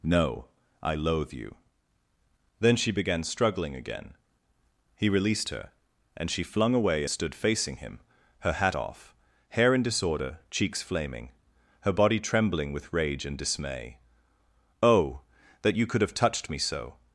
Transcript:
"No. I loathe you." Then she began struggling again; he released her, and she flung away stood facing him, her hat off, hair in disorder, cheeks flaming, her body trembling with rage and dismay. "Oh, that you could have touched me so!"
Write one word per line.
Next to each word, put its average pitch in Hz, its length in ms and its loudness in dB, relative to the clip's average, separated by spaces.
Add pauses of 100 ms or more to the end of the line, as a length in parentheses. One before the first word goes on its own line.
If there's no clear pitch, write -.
"No. 78 440 2 (340)
I 78 140 -2
loathe 78 360 0
you." 58 260 -14 (1000)
Then 117 160 6
she 113 140 0
began 90 340 0
struggling 90 520 -2
again; 57 400 -12 (800)
he 208 140 0
released 104 400 0
her, - 240 -10 (440)
and 85 140 -4
she - 100 -4
flung 110 320 2
away 87 340 2
stood - 280 -4
facing 107 400 -2
him, - 240 -14 (400)
her 85 140 0
hat 92 220 0
off, - 400 -8 (360)
hair 123 260 4
in 127 80 0
disorder, 76 560 -2 (100)
cheeks - 320 -2
flaming, 65 500 -6 (500)
her 101 120 0
body 104 260 4
trembling 87 520 0
with 71 220 -8
rage 76 320 0
and 69 120 -6
dismay. 64 600 -6 (840)
"Oh, 90 400 4 (400)
that 107 140 2
you 113 100 2
could 107 160 0
have 101 120 2
touched - 360 0
me 73 80 -6
so!" 65 380 -6 (200)